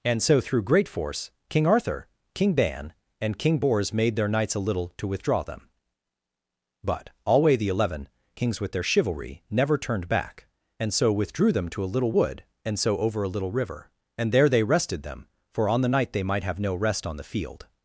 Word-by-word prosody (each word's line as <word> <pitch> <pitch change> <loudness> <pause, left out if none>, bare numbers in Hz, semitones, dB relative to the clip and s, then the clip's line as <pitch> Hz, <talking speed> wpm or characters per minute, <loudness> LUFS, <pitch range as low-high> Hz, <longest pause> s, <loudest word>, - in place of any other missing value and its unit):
And 120 -2 +1
so 150 -5 +6
through 120 -1 -1
great 180 - +4
force 75 0 -6 0.2
King 155 0 +3
Arthur, 220 +5 +2 0.3
King 195 0 +2
Ban, 75 - -1 0.3
and 110 -2 -3
King 155 +4 +2
Bors 105 -8 +1
made 110 0 +1
their 105 -1 +1
knights 110 -1 0
a - - -1
little 90 -3 -2
to 105 - -5
withdraw 95 -1 -1
them. - - -14 1.1
But - - -4
alway 150 -1 +6
the 110 -5 -2
eleven 75 -7 -1 0.3
kings 120 -4 -2
with - - -5
their - - -3
chivalry - - 0
never 140 +3 +3
turned 110 -10 -4
back; - - -3 0.3
and 110 -3 -2
so 110 +3 +4
withdrew 105 - +2
them 90 - -1
to 100 - -5
a 95 - -5
little 125 -3 0
wood, - - +1 0.2
and 105 -2 -2
so 105 0 +2
over 110 -1 -1
a 95 - -2
little 95 -1 -4
river, 130 -1 -4 0.3
and 115 -1 -2
there 145 +3 +7
they 120 -4 +4
rested 100 - +1
them, 70 -2 -12 0.3
for 110 -2 +1
on 115 +2 +3
the 125 0 +2
night 135 -3 +1
they 100 -2 -2
might 100 0 -1
have 90 0 -4
no 100 -2 -1
rest 105 +2 -1
on 80 -3 -6
the 70 - -11
field. - - -8
110 Hz, 210 wpm, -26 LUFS, 95-130 Hz, 1.1 s, there